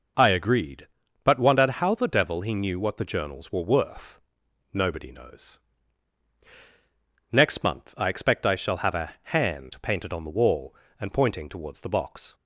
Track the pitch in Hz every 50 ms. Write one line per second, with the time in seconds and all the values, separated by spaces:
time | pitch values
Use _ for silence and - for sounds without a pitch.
0 | _ _ _ - 131 107 92 90 - 110 123 120 85 69 67 - - _ _ _
1 | _ _ _ _ _ 143 147 127 120 135 143 131 135 131 131 - 175 185 214 -
2 | 254 190 - 107 92 80 85 87 95 110 110 98 101 98 90 90 101 107 - -
3 | 107 - - 90 76 73 69 67 - - - 92 85 90 123 139 - - - -
4 | - - - _ _ _ _ _ _ _ _ _ _ _ - 98 95 90 78 78
5 | - 67 65 64 64 62 60 - - - - _ _ _ _ _ _ _ _ _
6 | _ _ _ _ _ _ _ _ _ - - - - _ _ _ _ _ _ _
7 | _ _ _ _ _ _ - 123 151 - - - - 95 67 - _ - - -
8 | 104 92 95 - - - 120 - - 107 95 92 - - 92 87 - 98 87 85
9 | 80 - - _ _ - - 160 135 92 78 69 67 64 - - - - 107 87
10 | - 87 90 82 80 78 80 104 120 110 85 73 65 67 _ _ _ _ _ _
11 | 107 98 - - 135 117 - 87 76 73 - 90 76 76 71 - - 95 98 95
12 | 71 - _ - - - _ _ _